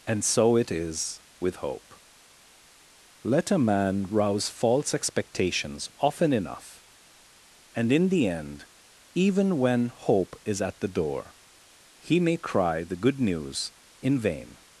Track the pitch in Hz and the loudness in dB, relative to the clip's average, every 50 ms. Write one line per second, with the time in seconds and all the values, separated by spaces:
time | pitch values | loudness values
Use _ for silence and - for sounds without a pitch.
0 | _ - 113 104 - - - 123 110 117 120 117 120 - 92 82 85 82 80 - | _ -2 -2 0 0 2 4 4 6 6 6 4 2 0 -2 -4 -4 -4 -6 -6
1 | - - - - - - - - 90 92 90 - - 71 - - - - - - | -8 -8 -10 -14 -20 -20 -10 -4 -4 -4 -4 -4 -8 -8 -8 -10 -14 -20 -20 -20
2 | - - - - - - - - - - - - - - - - - - - - | -20 -20 -20 -20 -20 -20 -20 -20 -20 -20 -20 -20 -20 -20 -20 -20 -20 -20 -20 -20
3 | - - - - - 104 127 160 180 - 214 175 127 110 101 98 98 95 95 98 | -20 -20 -20 -8 -2 0 2 2 2 2 2 2 4 4 4 4 2 2 0 -2
4 | 98 90 107 107 104 104 101 104 - - - - - 113 120 143 - - - 147 | -4 0 0 2 2 2 0 -2 -4 -6 -4 0 2 2 2 2 0 -2 -4 -2
5 | - - - - 101 - - - 98 90 82 - - 73 71 71 - - - - | -4 -2 -2 -4 -4 -4 -4 -2 -2 -2 -2 -4 -6 -6 -10 -10 -12 -14 -6 -2
6 | - 143 - - 180 156 135 110 87 69 60 - - - - - - - - - | -2 -2 0 2 0 2 2 0 -2 -4 -10 -14 -16 -20 -20 -20 -20 -20 -20 -20
7 | - - - - - - - - - - - - - - - 117 117 113 135 160 | -20 -20 -20 -20 -20 -20 -20 -20 -20 -20 -20 -20 -20 -10 -4 -2 2 2 4 4
8 | 180 190 190 180 123 95 87 82 76 71 71 71 - - - - - - - - | 4 2 2 2 2 2 0 -4 -8 -10 -14 -16 -18 -20 -20 -20 -20 -20 -20 -20
9 | - - - 170 185 202 185 202 196 196 185 139 127 123 123 120 120 120 - - | -20 -6 -2 2 2 2 2 2 2 2 2 2 2 2 2 2 0 -2 -4 -4
10 | - - 123 98 87 - - - - 110 104 95 101 92 - - - 98 92 101 | 0 2 2 2 2 -2 -6 -10 -6 -6 -4 -2 -4 -4 -4 -6 -6 -4 -2 -2
11 | 80 76 69 64 - - - - - - - - - - - - - - - - | -2 -2 -4 -6 -8 -12 -20 -20 -20 -20 -20 -20 -20 -20 -20 -20 -20 -20 -20 -20
12 | - - 151 175 175 165 165 160 - - - 107 90 85 80 80 87 87 95 87 | -2 0 2 2 4 2 0 -2 -4 0 0 2 2 2 0 -2 -4 -6 -6 0
13 | 98 127 139 135 127 101 87 80 73 67 67 - - - - - - - - - | 2 0 2 2 0 0 0 -2 -4 -8 -8 -8 -8 -10 -12 -18 -20 -20 -20 -6
14 | - 131 143 135 107 98 78 67 58 58 62 - - - - - | -2 0 0 2 0 -2 -2 -4 -10 -16 -20 -20 -20 -20 -20 -20